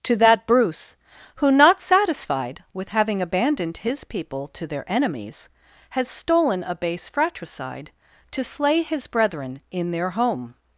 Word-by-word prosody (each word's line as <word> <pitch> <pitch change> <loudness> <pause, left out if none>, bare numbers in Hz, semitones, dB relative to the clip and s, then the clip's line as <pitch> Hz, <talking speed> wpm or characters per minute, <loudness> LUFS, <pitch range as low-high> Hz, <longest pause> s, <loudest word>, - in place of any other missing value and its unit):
to 240 - +2
that 225 -2 +6
Bruce, 230 -8 +2 0.4
who, 280 -2 +3
not 300 +8 +8
satisfied 335 - +1
with 190 +1 -8
having 215 -2 +1
abandoned 185 - -1
his 240 +6 -4
people 140 - -7
to 165 - -10
their 145 -3 -7
enemies, 240 +9 -3 0.4
has 255 -1 -1
stolen 305 - +1
a 175 - -5
base 170 0 -5
fratricide 310 +4 -4 0.4
to 265 -3 -3
slay 295 +5 +1
his 315 -4 -5
brethren 150 - -1
in 175 -1 -4
their 175 +2 -2
home! 150 - -2
220 Hz, 145 wpm, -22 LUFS, 170-285 Hz, 0.4 s, not